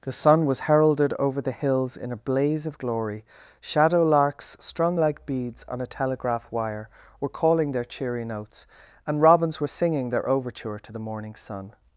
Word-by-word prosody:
The 135 - -6
sun 155 +4 +6
was 135 -2 +2
heralded 150 -2 +4
over 140 0 -1
the 135 - -3
hills 130 -1 -1
in 125 - -9
a 120 - -7
blaze 140 +6 -1
of 155 -2 -8
glory; 110 -3 -5 0.3
shadow 165 +3 +3
larks 145 -2 +2
strung 170 +1 -1
like 155 -3 0
beads 125 -4 -6
on 125 0 -7
a 125 - -6
telegraph 125 -3 -4
wire 110 -2 -5 0.3
were 140 - -3
calling 160 -1 +1
their 125 -2 -3
cheery 120 -1 -6
notes, 105 -2 -9 0.4
and 150 0 -1
robins 165 -1 +6
were 145 - -1
singing 145 -4 +3
their 125 - -2
overture 125 -5 -3
to 110 - -16
the 115 - -10
morning 110 0 -9
sun. 100 -1 -5
130 Hz, 180 wpm, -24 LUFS, 115-150 Hz, 0.4 s, sun